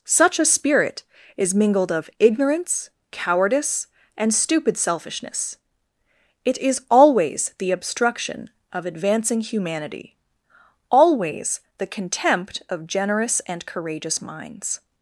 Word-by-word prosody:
Such 350 +2 +5
a 320 - +3
spirit 315 +11 +3 0.3
is 195 -1 0
mingled 200 -3 +2
of 160 -1 -3
ignorance, 280 +10 +2 0.2
cowardice, 265 +12 0 0.3
and 220 +1 0
stupid 300 +1 +2
selfishness. 170 -3 -3 0.9
It 255 +1 0
is 265 +1 -1
always 295 - +5
the 185 -2 -3
obstruction 235 +5 -3 0.2
of 180 0 -7
advancing 210 +7 -1
humanity, 175 - -7 0.7
always 260 - +3 0.2
the 195 - -5
contempt 185 -1 -2
of 170 -4 -7
generous 205 +6 0
and 175 -1 -9
courageous 160 -2 -5
minds. - - -8
215 Hz, 110 wpm, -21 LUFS, 180-270 Hz, 0.9 s, Such